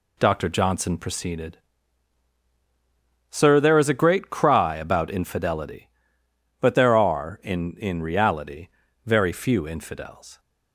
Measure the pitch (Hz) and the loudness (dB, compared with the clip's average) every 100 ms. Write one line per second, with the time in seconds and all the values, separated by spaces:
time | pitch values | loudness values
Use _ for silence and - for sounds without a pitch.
0 | _ _ 107 98 87 95 92 90 - 82 | _ _ 0 2 -2 0 -2 -2 -4 -6
1 | 92 - 90 82 80 - _ _ _ _ | -6 -8 -8 -10 -12 -16 _ _ _ _
2 | _ _ _ _ _ _ _ _ _ _ | _ _ _ _ _ _ _ _ _ _
3 | _ _ _ - 147 143 151 156 143 131 | _ _ _ 2 4 6 6 4 2 2
4 | 160 190 - - 156 123 85 78 80 90 | 2 0 -6 0 4 4 2 -4 -2 -2
5 | 80 98 87 85 87 80 73 - _ _ | 0 -4 -4 -4 -4 -6 -8 -14 _ _
6 | _ _ _ _ _ _ 127 127 127 113 | _ _ _ _ _ _ 0 4 4 6
7 | 98 76 78 98 - 90 85 - 104 85 | 4 0 -6 -12 -6 -4 -6 -6 -6 -6
8 | 80 90 107 78 73 73 85 _ _ _ | -4 0 0 0 -10 -16 -18 _ _ _
9 | 110 110 92 - - 113 76 82 - - | 0 2 2 -2 -2 -2 -2 -10 -10 -14
10 | - - - - _ _ _ | -14 -18 -20 -20 _ _ _